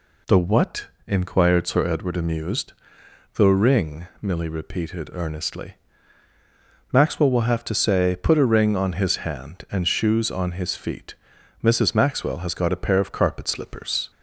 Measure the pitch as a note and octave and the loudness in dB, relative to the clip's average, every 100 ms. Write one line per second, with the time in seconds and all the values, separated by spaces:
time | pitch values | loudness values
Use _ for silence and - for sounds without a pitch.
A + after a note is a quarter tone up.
0 | _ _ - F#2+ F2 A2 F3+ - - _ | _ _ 2 2 4 2 2 -4 -14 _
1 | - G2 F2+ - F2 F2+ - F2+ D#2+ D#2+ | -4 -2 0 2 4 4 2 -2 0 -2
2 | F2+ E2+ E2 D#2+ D#2+ A#2+ - _ _ _ | -2 -2 -2 -2 -4 -6 -8 _ _ _
3 | - - _ - G2 F#2+ A#2 C3 D#2+ D2+ | -20 -20 _ 2 4 6 4 2 0 -8
4 | F2 _ G#2 E2+ E2 D#2+ D#2 F#2 D#2+ F2+ | -14 _ -4 -2 -2 -6 -6 -6 -6 -6
5 | D2+ E2+ E2 D#2 - - - - _ _ | -8 -6 -6 -4 -8 -8 -12 -16 _ _
6 | _ _ _ _ _ _ _ _ _ C3 | _ _ _ _ _ _ _ _ _ 2
7 | D3+ - C#3+ B2 A2+ A#2 - G#2+ - F#2+ | 2 2 2 2 0 -2 -2 -2 0 2
8 | F#2 F2+ - D#3 B2+ A2 G#2+ G2+ F#2+ E2+ | 2 0 2 4 4 4 4 2 -2 0
9 | F#2+ - E2 C#2 C#2 F2 - G2 E2+ - | -2 -2 -6 -8 -12 -16 -6 -2 -2 0
10 | G#2+ A2+ A2 - F2+ F2 F2+ - - C#2+ | 0 0 -2 -2 -4 -2 -6 -6 -6 -8
11 | - - _ _ _ _ A2+ - G#2 A2 | -12 -20 _ _ _ _ 0 2 2 2
12 | C#3 - C#2+ C#2+ F2 - E2+ F2 - F#2+ | 2 0 -6 -4 -6 -2 -2 0 2 2
13 | G2 - F2 - - - - - - - | 0 0 0 0 -8 -8 -10 -12 -6 -6
14 | - _ | -8 _